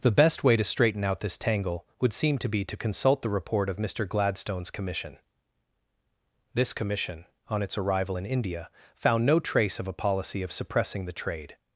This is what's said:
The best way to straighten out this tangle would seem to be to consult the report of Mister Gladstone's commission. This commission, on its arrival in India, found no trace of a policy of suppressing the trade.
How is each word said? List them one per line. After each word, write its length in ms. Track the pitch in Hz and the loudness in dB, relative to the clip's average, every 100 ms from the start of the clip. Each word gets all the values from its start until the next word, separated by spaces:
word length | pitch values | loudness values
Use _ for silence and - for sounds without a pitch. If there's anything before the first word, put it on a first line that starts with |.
The 100 | 127 | 4
best 320 | 107 160 - | 6 4 4
way 140 | 135 113 | 4 4
to 60 | |
straighten 400 | 104 - 117 101 | 2 2 2 2
out 160 | 98 95 | -2 -2
this 180 | 101 - | -2 -2
tangle 480 | - 107 95 87 _ _ | 0 0 -2 -4 _ _
would 140 | 123 | 0
seem 260 | - 156 143 | 2 0 0
to 100 | 113 | -2
be 160 | 104 | -2
to 100 | 101 | -4
consult 460 | 104 110 - 135 139 | -4 -2 2 2 2
the 80 | 110 | 0
report 400 | 101 - 104 98 | -2 0 0 0
of 80 | 92 | -2
Mister 260 | 107 - | -4 -2
Gladstone's 680 | 98 107 101 95 - 92 90 | -2 0 0 -2 -4 -4 -4
commission. 460 | - 95 90 82 - _ _ _ _ _ _ _ _ _ _ _ _ _ | -6 -6 -6 -8 -14 _ _ _ _ _ _ _ _ _ _ _ _ _
This 180 | 120 123 | -2 0
commission, 520 | - 101 101 - 82 - _ - | 0 -4 -2 -4 -8 -16 _ -4
on 140 | 107 | -2
its 140 | 101 - | 0 0
arrival 400 | 98 95 95 | 0 0 0
in 120 | 92 101 | -4 -2
India, 420 | 131 101 85 82 _ - | -2 -2 -6 -10 _ -20
found 300 | _ 135 117 | _ 2 4
no 160 | 120 165 | 4 4
trace 380 | - 127 107 - | 2 2 2 0
of 100 | 95 | -4
a 60 | |
policy 480 | - 104 98 - 98 | -2 -2 0 -2 -4
of 100 | 92 | -4
suppressing 540 | - - 123 104 101 90 | -4 -2 0 0 -2 -6
the 100 | - | -6
trade. 400 | - 80 76 - _ | -6 -8 -10 -20 _